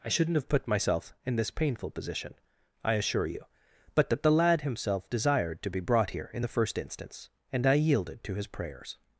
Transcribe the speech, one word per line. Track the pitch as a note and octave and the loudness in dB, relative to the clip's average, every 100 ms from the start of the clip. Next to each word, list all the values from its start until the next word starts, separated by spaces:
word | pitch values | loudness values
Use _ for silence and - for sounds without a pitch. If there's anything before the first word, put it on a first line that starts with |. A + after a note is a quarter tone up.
I | A2+ | -2
shouldn't | - E3 | 0 2
have | E3 - | 0 2
put | D3 - | -2 2
myself | G#2 - E2+ - - - | 0 2 0 -2 -10 -2
in | |
this | A#2 A2+ | -2 0
painful | - D#3 A#2 E2 | 0 0 0 -6
position, | - F#2 E2 - - _ _ _ _ | -6 -6 -8 -10 -14 _ _ _ _
I | A2 | -2
assure | A2 - A2 E2 | 0 0 0 -2
you, | - - _ _ _ - | -4 -12 _ _ _ -2
but | - - | 0 2
that | D3 | 2
the | D3+ | 4
lad | D#3 E3+ E3 | 4 4 2
himself | C#3 A#2 - F#2+ - | 0 -4 -2 -2 -2
desired | A#2 C3+ C#3 E2+ E2 | -2 2 2 0 -4
to | G2 | -4
be | F#2 | -4
brought | F#2 A#2 G2+ | 2 2 2
here | E2+ - | -4 -6
in | A#2 | -6
the | A#2 | -2
first | - A2+ - | 0 0 -2
instance, | C#2+ - - - - _ _ | -6 -10 -12 -14 -20 _ _
and | B2+ C3 | 0 2
I | |
yielded | D3 D#3 B2+ E2 C#2 | 4 4 2 0 -8
to | - | -6
his | G2+ G2+ | -6 -6
prayers. | - E2 B1+ - - _ | -6 -8 -8 -16 -18 _